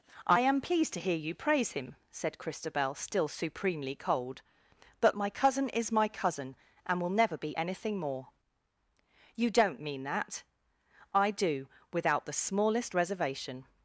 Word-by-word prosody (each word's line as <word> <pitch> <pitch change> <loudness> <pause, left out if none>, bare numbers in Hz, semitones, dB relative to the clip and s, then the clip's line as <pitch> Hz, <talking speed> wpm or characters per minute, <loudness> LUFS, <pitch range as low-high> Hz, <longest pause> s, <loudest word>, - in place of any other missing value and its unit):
I - - +8
am 270 +2 +4
pleased 330 +1 +1
to 175 - -3
hear 180 0 0
you 160 +1 -4
praise 295 -5 +2
him," 130 -2 -7
said 160 - -5
Christabel, 145 -3 -3
still 150 - -1
supremely 155 -3 -3
cold;" 130 -1 -2 0.6
but - - +6
my 205 0 -1
cousin 270 +4 +2
is 230 -1 -1
my 215 -1 +4
cousin, 150 -10 -3 0.3
and 180 -1 +1
will 175 0 -1
never 215 -5 +3
be 150 0 -6
anything 185 +5 -3
more." 135 -4 -5 1.0
You 235 0 +1
don't 215 -6 +4
mean 145 -3 -6
that?"" 140 - -3 0.7
I 200 +1 +5
do, 155 -10 -1 0.2
without 165 -4 +2
the 150 - -7
smallest 215 +8 +1
reservation." 145 -8 -2
175 Hz, 150 wpm, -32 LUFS, 145-215 Hz, 1.0 s, I